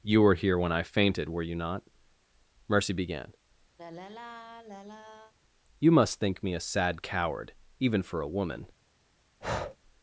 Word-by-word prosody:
"You 105 Hz, 0 st, +6 dB
were 100 Hz, -2 st, +9 dB
here 90 Hz, +1 st, +1 dB
when 90 Hz, -1 st, 0 dB
I 85 Hz, 0 st, +1 dB
fainted, 100 Hz, -4 st, +1 dB
were 85 Hz, 0 st, -4 dB
you 85 Hz, +1 st, -6 dB
not?" 85 Hz, +3 st, -5 dB, 0.8 s
Mercy 105 Hz, -1 st, +2 dB
began. 90 Hz, -1 st, -6 dB, 2.4 s
"You 160 Hz, +3 st, +7 dB
must 165 Hz, -, +5 dB
think 95 Hz, -3 st, -2 dB
me 95 Hz, -, -3 dB
a -, -, -6 dB
sad 90 Hz, -1 st, -1 dB
coward, -, -, -4 dB, 0.3 s
even 115 Hz, -7 st, +2 dB
for 90 Hz, -, -6 dB
a -, -, -6 dB
woman." 95 Hz, -4 st, -5 dB
95 Hz, 130 wpm, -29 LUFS, 85-100 Hz, 2.4 s, were